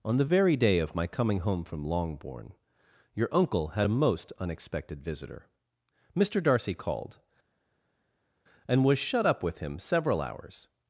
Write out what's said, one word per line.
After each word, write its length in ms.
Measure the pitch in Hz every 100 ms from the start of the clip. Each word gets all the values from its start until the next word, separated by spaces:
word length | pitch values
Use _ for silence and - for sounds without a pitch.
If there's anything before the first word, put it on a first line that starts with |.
On 140 | 107 123
the 80 |
very 320 | 143 185 190
day 240 | 139 113 90
of 160 | 80
my 120 | 82 87
coming 320 | - 113 101
home 260 | 92 90
from 180 | 80 80
Longbourn, 720 | 73 85 82 73 71 62 55 - _ _ _ _ _
your 120 | - 113
uncle 360 | 175 180 87 78
had 160 | 87
a 160 | 101 117
most 320 | 147 85 - -
unexpected 640 | 90 82 - 80 - 73
visitor. 440 | 76 73 67 62 _ _ _ _ _ _ _
Mister 240 | 175 196 202
Darcy 360 | 151 123 -
called, 440 | 87 - 60 - - _ _ _ _ _ _ _ _ _ _ _ _ _ _ -
and 160 | 127
was 140 | 135 139
shut 260 | - 247
up 180 | 208 -
with 160 | 87 -
him 200 | 76 73
several 420 | - 170 151 92
hours. 480 | 65 50 - - - _